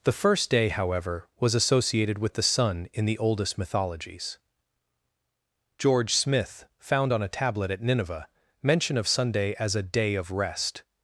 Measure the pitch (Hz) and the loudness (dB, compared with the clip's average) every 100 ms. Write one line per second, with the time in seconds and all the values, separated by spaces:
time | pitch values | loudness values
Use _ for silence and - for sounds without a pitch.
0 | - - 202 196 - 123 110 107 92 90 | 0 2 2 2 2 2 2 0 0 -2
1 | 90 87 - _ 123 113 - 131 - 113 | -4 -8 -10 _ 2 2 4 2 2 0
2 | 107 101 107 - 107 - 117 87 90 - | 0 0 -2 0 0 2 0 0 -6 -2
3 | 107 110 113 107 98 - 92 104 95 82 | -2 0 0 0 -2 -4 -2 -2 -2 -6
4 | - 87 - - _ _ _ _ _ _ | -12 -10 -12 -12 _ _ _ _ _ _
5 | _ _ _ _ _ _ _ _ 139 127 | _ _ _ _ _ _ _ _ 4 4
6 | 113 - 135 135 98 - - _ - 139 | 2 0 2 0 -2 -10 -20 _ -2 0
7 | 135 117 101 - 131 104 95 95 117 127 | 2 0 -2 -2 -2 -2 -4 -2 0 0
8 | 85 80 76 _ _ _ 135 165 - 131 | -2 -8 -12 _ _ _ 0 0 0 -2
9 | 101 - 123 104 101 104 110 104 95 117 | 0 0 0 0 -2 -2 -2 -2 0 0
10 | 107 101 90 95 92 85 - - _ _ | 0 0 -2 -2 -2 -4 -8 -8 _ _